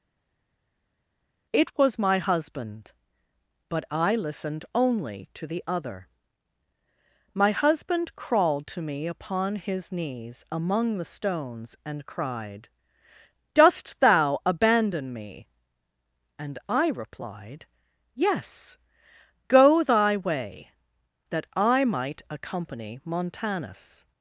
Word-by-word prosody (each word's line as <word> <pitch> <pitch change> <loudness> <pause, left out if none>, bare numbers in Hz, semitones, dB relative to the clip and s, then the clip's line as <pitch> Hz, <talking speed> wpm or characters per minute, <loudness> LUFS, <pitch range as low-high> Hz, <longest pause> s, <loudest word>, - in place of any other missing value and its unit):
It 315 - +3
was 270 -4 +4
my 190 -3 +2
husband; 145 - -4 0.8
but 160 -1 -2
I 165 +8 +1
listened 155 -5 -5
only 205 - -1
to 160 - -10
the 170 +2 -6
other. 150 - -6 1.2
My 200 +1 +3
husband 325 - 0
crawled 165 - 0
to 175 - -7
me 150 +1 -6
upon 190 +3 -4
his 190 -2 -6
knees 125 -9 -7
among 200 +7 -1
the 170 - -6
stones, 130 - -5
and 150 -1 -8
cried 115 -11 -7 0.9
'Dost - - +6
thou 145 -2 +6
abandon 185 - +2
me,' 105 -4 -13 0.9
and 145 -3 -9
I 325 +2 +2
replied: 115 - -10 0.5
'Yes! 405 - -2 0.7
go 280 +5 +9
thy 210 -8 +4
way!' 155 - -5 0.6
that 160 -1 -4
I 240 +8 +4
might 150 - -2
accompany 140 - -9
Montanus." 175 - -6
170 Hz, 100 wpm, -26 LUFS, 140-210 Hz, 1.2 s, go